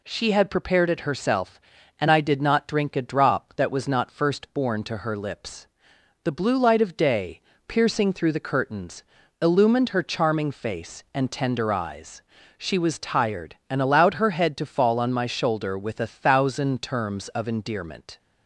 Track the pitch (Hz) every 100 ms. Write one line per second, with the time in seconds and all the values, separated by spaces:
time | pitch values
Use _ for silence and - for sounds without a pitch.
0 | - - 226 202 202 180 - 185 175 165
1 | 143 131 - 104 92 _ _ _ _ _
2 | 151 156 151 139 143 143 - 151 147 143
3 | 131 131 135 98 _ - 127 135 131 127
4 | - - 147 135 - 143 127 107 107 110
5 | 110 104 101 85 - - - _ _ _
6 | _ _ 170 143 202 262 240 226 214 160
7 | 151 110 90 80 _ _ - 226 226 -
8 | 202 185 165 151 - 139 113 104 87 -
9 | _ _ _ _ 165 175 214 247 254 190
10 | - - 160 156 151 - 117 87 85 -
11 | _ 139 131 - 127 120 110 98 82 71
12 | 78 - _ _ - _ - 190 165 -
13 | - 143 117 98 80 - _ 135 135 147
14 | 175 147 220 160 170 143 151 - 123 117
15 | 120 123 120 - 131 110 101 98 104 -
16 | 117 - 151 135 139 123 139 127 - 123
17 | 107 98 - 113 113 113 101 104 82 62
18 | - - _ _